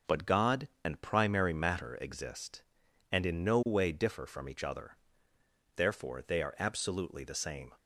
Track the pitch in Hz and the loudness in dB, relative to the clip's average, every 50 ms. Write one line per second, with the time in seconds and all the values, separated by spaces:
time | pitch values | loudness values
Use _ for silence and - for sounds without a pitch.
0 | _ - - 78 90 - 95 101 110 120 131 131 127 - _ _ _ 82 76 - | _ 2 0 0 4 4 4 6 6 4 2 0 -2 -12 _ _ _ -4 -4 -4
1 | - - - 107 110 101 101 98 95 87 82 78 80 85 90 90 - 60 60 - | -6 0 2 4 4 4 4 4 2 2 2 2 2 2 0 0 -4 -8 -8 -8
2 | - 73 - - - 60 - - - - - - _ _ _ _ _ _ _ _ | -8 -8 -6 -8 -8 -8 -8 -10 -12 -12 -14 -16 _ _ _ _ _ _ _ _
3 | _ _ - 92 90 90 82 85 87 104 117 120 123 120 107 98 95 87 78 78 | _ _ 0 2 2 2 0 2 2 4 4 4 4 4 4 4 2 2 2 0
4 | 113 110 - - 65 - - 69 67 67 67 - - 71 67 65 - - - _ | 0 0 0 -6 -12 -10 -10 -10 -10 -8 -6 -4 -4 -4 -4 -6 -10 -14 -18 _
5 | _ _ _ _ _ _ _ _ _ _ _ _ _ _ _ - 87 101 107 - | _ _ _ _ _ _ _ _ _ _ _ _ _ _ _ 2 2 2 2 0
6 | - 65 64 65 - - 87 85 76 71 - - 98 107 - - - 104 90 95 | -8 -8 -8 -8 -4 0 0 0 0 -2 -2 -2 -2 -2 -2 -2 -4 -2 -2 -2
7 | 92 - - 71 67 65 69 - - 80 76 69 65 64 - _ _ | -4 -4 -6 -10 -10 -8 -6 -6 -4 -4 -6 -8 -10 -14 -18 _ _